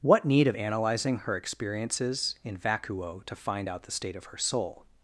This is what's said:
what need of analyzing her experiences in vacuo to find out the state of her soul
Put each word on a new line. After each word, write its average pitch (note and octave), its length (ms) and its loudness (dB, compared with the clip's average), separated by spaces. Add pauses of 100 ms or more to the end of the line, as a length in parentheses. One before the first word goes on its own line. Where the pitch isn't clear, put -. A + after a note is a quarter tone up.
what F3 220 6
need C#3 220 8
of G#2 100 2
analyzing A2 640 0
her G#2 160 -2
experiences A2+ 1080 -4
in G#2 120 -8
vacuo F#2+ 720 -4
to - 100 -10
find G2+ 320 -4
out F2+ 180 -6
the - 100 -12
state F#2+ 240 -6
of F#2 80 -14
her - 120 -16
soul - 500 -4 (160)